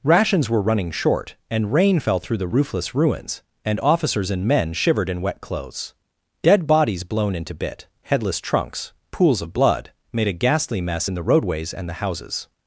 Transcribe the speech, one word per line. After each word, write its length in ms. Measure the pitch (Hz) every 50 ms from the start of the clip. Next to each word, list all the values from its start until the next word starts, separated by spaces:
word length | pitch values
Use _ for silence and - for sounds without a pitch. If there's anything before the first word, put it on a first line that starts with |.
| -
Rations 460 | 139 165 190 220 - - 175 131 107
were 120 | 117 107
running 280 | 98 110 110 107 90 85
short, 460 | 82 - - 160 110 67 - - - _ _ _
and 220 | 117 110 107 101
rain 280 | 117 156 196 202 190 160
fell 220 | - 113 98 90
through 180 | - - 117 98
the 100 | 92 87
roofless 460 | 95 131 143 - - 92 85 - -
ruins, 480 | 131 160 151 92 - - - - - _ _ _ _ _
and 120 | 110 107 -
officers 500 | 101 139 165 165 - 139 - 110 95 90
and 160 | 98 92 92
men 260 | 110 143 135 85 80
shivered 380 | 82 - - - 151 110 92 85
in 100 | 90 90
wet 220 | 87 95 - _
clothes. 520 | - - 92 76 67 65 - - - - _ _ _ _ _ _ _ _ _ _
Dead 240 | - 156 196 202 165
bodies 380 | 139 156 156 156 120 95 85 90
blown 320 | - 110 107 107 101 95
into 180 | 85 82 - 85
bit, 320 | 80 - 73 - - - _ _ _ _
headless 360 | - 139 127 110 98 - -
trunks, 540 | - - - 117 67 - - - - - _ _ _ _
pools 300 | - - 185 160 123 92
of 100 | 85 85
blood, 380 | 92 120 135 120 80 58 - - _ _ _ _
made 160 | - 113 110 104
a 40 |
ghastly 480 | 90 85 120 123 147 156 - - 120 95
mess 300 | 87 87 85 85 -
in 80 | 98 92
the 80 | 90 80
roadways 500 | 98 135 160 123 92 82 78 80 80 -
and 160 | - 90 85
the 40 | 82
houses. 540 | - 104 98 87 80 58 - - - - _ _ _ _